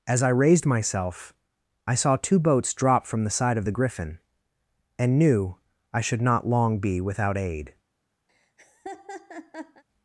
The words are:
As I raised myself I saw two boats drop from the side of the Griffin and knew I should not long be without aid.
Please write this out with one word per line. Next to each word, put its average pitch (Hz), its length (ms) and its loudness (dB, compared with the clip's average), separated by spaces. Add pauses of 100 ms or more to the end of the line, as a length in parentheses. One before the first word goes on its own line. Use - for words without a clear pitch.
As 123 160 0
I 131 60 2
raised 143 360 6
myself 104 680 -2 (520)
I 120 80 -2
saw 135 220 2
two 190 240 2
boats 147 340 2
drop 131 320 2
from 110 180 -2
the 104 60 -2
side 123 280 0
of 101 100 -2
the 104 60 -2
Griffin 92 500 -4 (800)
and 123 200 2
knew 107 400 2 (340)
I 117 100 -2
should 113 200 -4
not 123 240 0
long 117 320 0
be 98 220 -2
without 98 360 -4
aid. 80 380 -6 (2250)